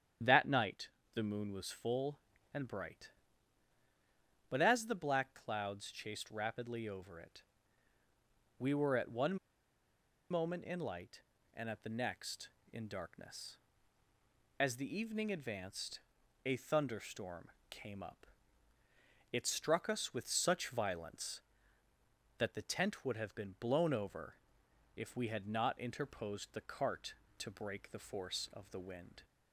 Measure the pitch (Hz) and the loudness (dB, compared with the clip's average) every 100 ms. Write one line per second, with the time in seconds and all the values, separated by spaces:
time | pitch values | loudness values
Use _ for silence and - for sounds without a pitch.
0 | _ _ 117 139 - 135 104 - - _ | _ _ 10 10 10 4 4 -2 -14 _
1 | _ - 107 104 104 98 - - 117 123 | _ -2 0 0 -2 -4 -6 -4 0 2
2 | 139 143 _ _ _ 147 123 104 82 - | 0 -4 _ _ _ -4 -2 -4 -4 -8
3 | - - _ _ _ _ _ _ _ _ | -20 -20 _ _ _ _ _ _ _ _
4 | _ _ _ _ _ 131 185 240 226 196 | _ _ _ _ _ 6 8 6 2 -2
5 | 147 135 131 - - 107 101 101 - - | 2 2 2 -8 -2 0 0 -4 -8 -8
6 | 107 107 - 107 107 120 120 117 110 95 | -8 -6 -6 -2 -2 -2 -4 -4 -4 -6
7 | 92 82 - - _ _ _ _ _ _ | -8 -14 -16 -20 _ _ _ _ _ _
8 | _ _ _ _ _ _ 127 147 147 127 | _ _ _ _ _ _ 0 2 4 2
9 | - 117 147 190 _ _ _ _ _ _ | 2 0 0 0 _ _ _ _ _ _
10 | _ _ _ 175 165 175 - 180 131 90 | _ _ _ 0 0 -2 -4 -4 -2 -4
11 | 92 - _ _ _ - 113 110 117 113 | -10 -18 _ _ _ -6 -6 -4 -4 0
12 | 120 90 - - - _ _ 117 107 98 | -2 -2 -8 -8 -12 _ _ -8 -6 -6
13 | 85 - - - - - _ _ _ _ | -8 -10 -14 -12 -12 -14 _ _ _ _
14 | _ _ _ _ _ _ 139 120 139 170 | _ _ _ _ _ _ 2 2 -4 -2
15 | 220 214 214 185 131 101 92 - - - | -2 -2 -2 -2 -4 -6 -6 -8 -8 -10
16 | _ _ _ _ 127 127 - 156 139 107 | _ _ _ _ 0 0 4 4 4 -4
17 | - - 92 85 90 - _ - 107 98 | -6 -8 -6 -8 -12 -20 _ -14 -10 -8
18 | 90 - - - _ _ _ _ _ _ | -10 -12 -20 -20 _ _ _ _ _ _
19 | - - _ 123 - - - 165 - 214 | -20 -20 _ -2 0 -2 4 4 4 -2
20 | - 123 - - - 180 - 120 101 87 | -2 -4 0 2 4 2 0 0 0 0
21 | 82 - - - _ _ _ _ _ _ | -6 -8 -8 -8 _ _ _ _ _ _
22 | _ _ _ _ 113 - - - 196 - | _ _ _ _ 0 0 -4 0 0 0
23 | 135 110 104 - 101 92 120 143 170 123 | -2 -2 -2 -4 -8 -2 4 6 6 4
24 | 98 80 - - _ _ _ _ _ - | 0 -6 -10 -14 _ _ _ _ _ -10
25 | 110 123 117 110 101 110 123 - 120 - | -6 -2 -2 -2 0 2 2 2 -6 -4
26 | 139 - 107 101 - - - - 135 92 | -6 -4 -4 -4 -6 -8 -10 0 0 0
27 | - - - - - 101 104 98 - 107 | -8 -14 -20 -12 -10 -6 -6 -6 -8 -12
28 | - 104 92 - - 104 98 95 90 90 | -6 -6 -2 -4 -6 -10 -8 -8 -6 -10
29 | 90 - - _ _ | -10 -18 -20 _ _